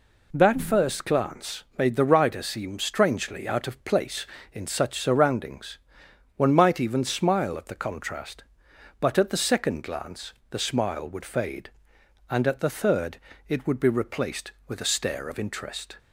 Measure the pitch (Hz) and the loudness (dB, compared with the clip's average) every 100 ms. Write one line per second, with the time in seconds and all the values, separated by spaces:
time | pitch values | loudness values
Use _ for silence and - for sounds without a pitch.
0 | _ _ _ 143 190 254 165 214 147 - | _ _ _ 4 6 6 2 2 2 -2
1 | - 143 104 - - - - - 131 120 | 0 0 0 -8 -12 -12 -12 0 0 4
2 | 135 160 139 101 - 110 95 98 - - | 6 6 6 0 -8 -6 -6 -4 -4 2
3 | 196 110 - - 113 113 - - - 196 | 2 2 -4 -8 -2 -2 -4 -10 0 0
4 | - - - - - 110 95 - 131 - | 0 -10 -12 -16 -14 -10 -8 -2 -2 0
5 | - 131 147 120 69 69 - - _ - | 0 4 4 2 -4 -14 -16 -18 _ -20
6 | - _ _ - 139 147 180 170 117 127 | -20 _ _ 2 6 8 6 4 0 0
7 | 127 - 175 196 117 80 - - - 82 | -2 0 2 2 0 -4 -8 -8 -6 -6
8 | - 73 69 - _ _ _ - - _ | -10 -10 -12 -16 _ _ _ -20 -20 _
9 | 139 - 196 185 - 240 - 82 - 76 | 2 2 2 0 0 2 0 -4 -6 -8
10 | 78 90 - - _ 104 - 123 104 78 | -8 -14 -16 -18 _ -6 -2 0 0 -4
11 | 76 92 - 131 92 65 - _ _ _ | -8 -10 -4 -4 -4 -8 -14 _ _ _
12 | _ _ - 123 127 131 151 - 214 123 | _ _ -4 0 0 0 -4 0 2 2
13 | 85 - - - - 147 - 131 131 117 | 0 -10 -20 -20 -6 -4 -2 2 2 2
14 | 110 - 98 - - _ - 110 - - | -4 -4 -4 -6 -14 _ -12 -6 -2 -2
15 | 95 67 73 120 104 - - - - - | -2 -4 -6 -6 -6 -6 -10 -10 -12 -18
16 | _ | _